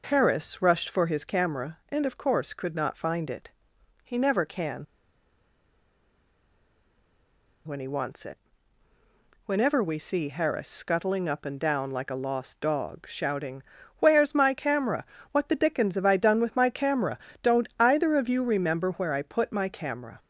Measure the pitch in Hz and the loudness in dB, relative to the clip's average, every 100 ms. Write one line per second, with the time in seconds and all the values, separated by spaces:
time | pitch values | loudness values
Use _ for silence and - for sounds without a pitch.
0 | - 277 202 123 - - 180 170 - 190 | 2 4 4 2 -4 2 2 2 0 0
1 | 170 151 - 185 180 139 139 160 _ 294 | 0 -2 -2 0 0 -2 -6 -10 _ -2
2 | 277 - 285 190 - - 180 165 151 - | -2 -2 0 0 -2 -6 -6 -2 -4 -2
3 | 165 170 151 117 - _ _ _ _ _ | -4 -2 -4 -8 -12 _ _ _ _ _
4 | _ 240 277 226 156 - 156 131 147 _ | _ 0 2 2 -2 -4 -4 -6 -12 _
5 | _ _ _ _ _ _ _ _ _ _ | _ _ _ _ _ _ _ _ _ _
6 | _ _ _ _ _ _ _ _ _ _ | _ _ _ _ _ _ _ _ _ _
7 | _ _ _ _ _ _ 160 139 135 139 | _ _ _ _ _ _ -12 -8 -6 -4
8 | 127 - 95 - _ _ _ _ _ _ | -4 -8 -14 -14 _ _ _ _ _ _
9 | _ _ _ _ - 196 262 285 175 156 | _ _ _ _ -4 0 2 2 0 -4
10 | - 185 143 139 160 - - - - 170 | -4 -4 -4 -2 -2 -2 -6 -12 -2 -2
11 | 190 190 175 147 143 139 160 143 135 131 | 0 -2 -2 -4 -6 -4 -2 -2 -2 -6
12 | 135 131 135 135 - - 156 147 85 - | -4 -6 -4 -4 -6 -6 -2 -2 -4 -10
13 | - - 147 143 139 135 - - - _ | -14 -6 -4 -4 -6 -12 -16 -20 -20 _
14 | 311 302 294 294 269 269 294 294 254 139 | 6 6 4 2 2 2 0 0 0 -4
15 | - - - 285 - 302 311 294 208 185 | -6 -20 -2 -2 0 2 2 2 0 2
16 | 196 196 220 220 226 - 254 - 277 269 | 2 4 4 4 0 2 0 2 0 0
17 | 170 - - - 240 240 233 - 240 302 | -2 -4 -14 -2 2 2 0 2 4 4
18 | 320 302 240 254 247 208 170 165 185 175 | 4 2 2 -2 2 2 2 0 0 -2
19 | 175 139 143 - - 208 190 - 151 120 | -2 -2 -2 -2 -2 -2 -4 -4 -6 -6
20 | 117 - | -10 -16